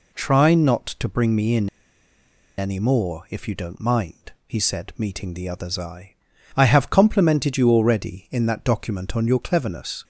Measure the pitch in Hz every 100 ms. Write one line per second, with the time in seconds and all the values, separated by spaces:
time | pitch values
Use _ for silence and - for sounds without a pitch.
0 | _ - - 135 156 170 147 120 - -
1 | 110 - 117 110 107 117 98 _ _ _
2 | _ _ _ _ _ - 98 95 113 131
3 | 92 80 - 104 - 92 87 - 113 120
4 | 85 - - - _ 110 - 90 82 -
5 | 107 - 92 87 90 87 90 87 85 87
6 | 98 _ _ _ _ - 127 143 - -
7 | 214 - 165 151 143 131 120 117 110 110
8 | 95 92 _ 123 117 110 - 117 - 98
9 | 95 117 113 123 - 170 123 85 - -